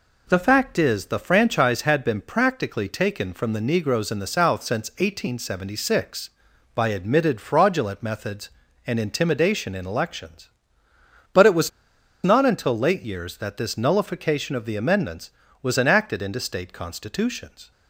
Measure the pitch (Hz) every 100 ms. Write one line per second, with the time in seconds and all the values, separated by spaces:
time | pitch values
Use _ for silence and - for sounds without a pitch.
0 | _ _ _ 180 180 269 262 - 147 104
1 | - 113 - 185 233 - 127 120 151 147
2 | 120 107 - 220 254 254 131 - 98 -
3 | 196 202 98 - 117 110 117 180 147 117
4 | 104 107 95 - 170 110 - 113 - -
5 | 196 196 165 120 - 95 98 104 - 214
6 | - - - _ _ _ _ - 113 101
7 | 101 147 160 120 - 147 202 165 104 98
8 | 110 110 107 104 - _ _ _ - 117
9 | 104 - 170 143 175 214 - 95 92 113
10 | 170 - 82 80 - _ _ _ _ _
11 | _ _ _ 185 214 170 - _ _ _
12 | _ _ 175 240 269 190 - 113 139 190
13 | 113 92 87 - 104 - 113 - 127 196
14 | 196 180 - 147 - 135 110 104 127 202
15 | 113 80 - _ _ _ 131 123 127 202
16 | 214 98 98 123 - 92 92 - 87 -
17 | 107 - 240 - - - - _